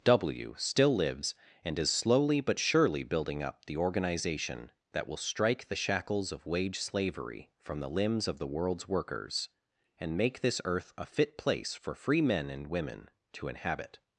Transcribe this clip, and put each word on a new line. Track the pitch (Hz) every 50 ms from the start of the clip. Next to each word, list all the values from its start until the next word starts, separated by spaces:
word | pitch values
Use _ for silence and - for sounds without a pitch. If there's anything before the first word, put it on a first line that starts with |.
| _
W. | 123 123 110 92 78 64 60 58 57 -
still | - - - - 135 135 143 131
lives | 98 82 69 65 69 73 - - _ - - - _ _
and | 85 78
is | 82 78 -
slowly | - - - 113 120 135 147 147 151 143
but | 135 - 104 -
surely | - - - 160 160 107 78 71 65
building | - 85 80 76 73 71 73
up | 73 67 - _ _
the | - 73
organization | 76 87 92 87 95 92 90 87 82 - 90 80 73 - - 65 58 60 60 _ _ _ _ -
that | 82 -
will | 58 78
strike | - - - - - 107 113 127 - -
the | _ -
shackles | - - - 98 92 - - 104 101 95 87
of | - - -
wage | 78 85 90 92 98 92 -
slavery | - - - 101 98 95 82 76 62 60 57 50 - _ _ _
from | _ - 78 73
the | 69 67
limbs | 76 90 104 107 113 110 101
of | 92 80 -
the | 76
world's | 69 69 78 87 92 90 87 -
workers | - 95 90 78 - 65 53 52 50 50 - - - _ _ _ _ _ _ _ _ _ _
and | 87 82 80
make | 87 110 127 131 -
this | - 123 - - -
earth | 92 87 90 - - _
a | - -
fit | - - - 151 147 -
place | - - - 101 - - - -
for | - - - 71
free | - - - 147 165
men | 156 127 104 82 71 71
and | 67 69 73 73
women | - 175 160 131 113 - - - _ _ _ _ -
to | - - -
inhabit. | - - - 90 78 - - - - - _ _ _